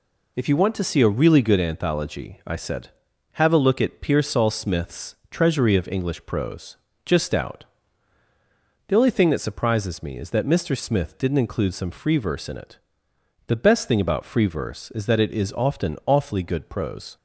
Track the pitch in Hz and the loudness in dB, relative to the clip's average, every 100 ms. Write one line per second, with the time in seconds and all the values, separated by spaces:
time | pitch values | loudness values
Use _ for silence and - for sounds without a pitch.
0 | _ _ _ - 123 143 202 220 185 143 | _ _ _ -8 -2 2 2 0 -2 4
1 | 110 107 165 156 110 98 85 80 85 76 | 4 4 6 6 6 2 2 -2 -4 -4
2 | 78 - 55 - - 85 - 67 - _ | -6 -8 -14 -14 -10 -8 -6 -8 -10 _
3 | _ _ _ - 160 160 131 131 110 _ | _ _ _ -2 2 4 2 2 -2 _
4 | - 147 143 127 110 - 104 87 85 - | 0 0 2 0 0 0 -2 -2 -4 -12
5 | - _ _ - 170 151 117 98 85 95 | -16 _ _ 0 0 4 4 2 0 -4
6 | 87 82 - 80 58 - - - _ _ | -4 -6 -6 -6 -4 -10 -16 -20 _ _
7 | - 175 - 87 65 - - _ _ _ | 0 0 2 -2 -4 -12 -20 _ _ _
8 | _ _ _ _ _ _ _ _ - 202 | _ _ _ _ _ _ _ _ 0 2
9 | 262 - 175 117 - - 117 113 101 82 | 4 4 2 2 -2 -4 0 0 -2 -8
10 | 78 62 - 110 113 175 - 135 - 107 | -8 -10 -4 -2 0 -2 0 -6 -2 -2
11 | 82 _ 131 143 117 - 98 - 90 - | -2 _ 0 0 0 0 -2 -2 -8 -6
12 | 156 156 98 71 - 62 - - _ _ | -2 0 -2 -6 -8 -12 -14 -20 _ _
13 | _ _ _ _ - 117 202 233 - 110 | _ _ _ _ -4 2 4 4 2 0
14 | 87 71 - 120 104 80 58 - - 110 | 2 -2 -2 0 0 0 -8 -10 -10 -8
15 | 101 110 110 110 98 - 131 - 92 73 | -2 2 2 0 -4 -2 -2 -2 -6 -4
16 | - 143 - 101 87 85 - 104 73 50 | 2 0 2 -6 -2 -6 -4 -6 -6 -8
17 | - - | -16 -20